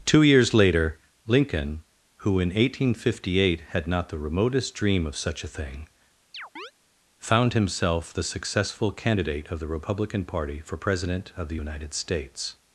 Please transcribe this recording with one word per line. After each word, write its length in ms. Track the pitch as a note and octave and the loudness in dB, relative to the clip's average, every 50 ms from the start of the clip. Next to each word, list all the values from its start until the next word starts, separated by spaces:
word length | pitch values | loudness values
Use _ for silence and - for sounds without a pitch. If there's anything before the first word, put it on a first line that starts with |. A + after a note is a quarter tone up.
| _ | _
Two 180 | - - D3+ D#3 | 6 6 8 8
years 300 | D3 C#3 C3 A#2 - - | 8 8 8 6 6 6
later, 460 | A2 G2+ F#2 E2 E2 D#2+ D#2 - _ _ _ _ _ _ | 6 8 8 6 4 2 0 -2 _ _ _ _ _ _
Lincoln, 580 | A2+ A2+ C#3 C#3 - - D#2+ C#2+ D2 D2+ D#2+ - _ _ _ _ _ _ | 2 4 4 4 2 -2 -4 -4 -4 -6 -8 -12 _ _ _ _ _ _
who 220 | _ - G#2+ F#2+ F#2 | _ -2 0 0 2
in 120 | F2+ F2 | 0 0
eighteen 420 | F2 G#2+ A#2+ B2+ - - C#3 B2+ A2 | 2 2 2 2 2 0 0 0 0
fifty 340 | - - B2 G#2 - - | 0 0 -2 -2 -2 -4
eight 340 | F#2+ F2+ F#2+ G2 F#2 E2 D#2 - - | 0 2 4 4 4 2 0 -6 -6
had 180 | - F#2 D#2 | -6 -4 -2
not 220 | E2+ F2+ F2+ E2 - | 0 -2 -2 -2 -4
the 80 | - | -8
remotest 560 | D#2 D2+ D2+ D#2+ F#2 G#2+ B2+ C3 C3 B2 - - | -8 -6 -4 0 0 0 0 0 -2 -4 -4 -6
dream 320 | - G#2+ G2+ G2 F#2 E2 | -2 0 0 2 0 0
of 100 | D2+ D2 | -2 -6
such 280 | - - F2+ D#2+ - - | -6 -6 -6 -6 -6 -10
a 100 | E2 - | -10 -8
thing, 340 | - D2+ C2+ C2+ C#2+ D2+ _ _ _ _ _ _ _ _ _ - - - - _ D#4 G4+ C5 _ _ _ _ _ _ _ _ _ _ | -10 -10 -10 -10 -14 -16 _ _ _ _ _ _ _ _ _ -18 -18 -18 -16 _ -16 -16 -16 _ _ _ _ _ _ _ _ _ _
found 340 | - - A2+ A2+ B2 A#2+ | -2 2 2 4 4 2
himself 600 | A2+ A#2 G#2 F2+ - - G2 F2 E2+ E2+ E2 - | 2 2 0 0 -2 -2 0 0 0 -2 -4 -6
the 120 | - F#2+ E2+ | -6 -6 -6
successful 680 | - - F2+ - - - G#2+ G2+ - - - A#2 G2+ | -6 -8 -8 -10 -2 -2 -2 -2 -2 -4 -4 -4 -4
candidate 580 | F2+ - - A#2 A2 G2 E2 D2+ D2 D2 D2+ - | -4 -2 -2 0 0 0 -2 -2 -4 -6 -8 -8
of 100 | F2+ D#2 | -8 -8
the 80 | D#2+ | -6
Republican 560 | D2+ D#2+ D#2 D2 - G#2 G2 G#2+ G#2 - G#2 F2+ | -6 -6 -6 -4 -6 -4 -4 -4 -4 -4 -6 -6
party 360 | - - E2+ D2+ C#2+ C#2+ D#2 | -4 -4 -4 -4 -4 -8 -10
for 180 | - - - | -10 -12 -12
President 560 | D#2+ - G#2 F#2+ F2 F#2 F2 F2+ F#2 F#2+ - - | -6 -2 -2 -2 -2 -2 -4 -4 -4 -6 -10 -10
of 120 | - E2 D2 | -10 -8 -6
the 80 | E2 | -6
United 400 | D#2 D2+ D2 D2 D2 D2+ D2 - | -6 -6 -6 -8 -8 -10 -10 -10
States. 600 | - - - F#2 D#2 C2+ - _ - - - - _ _ _ | -10 -4 -4 -4 -4 -4 -8 _ -12 -12 -12 -12 _ _ _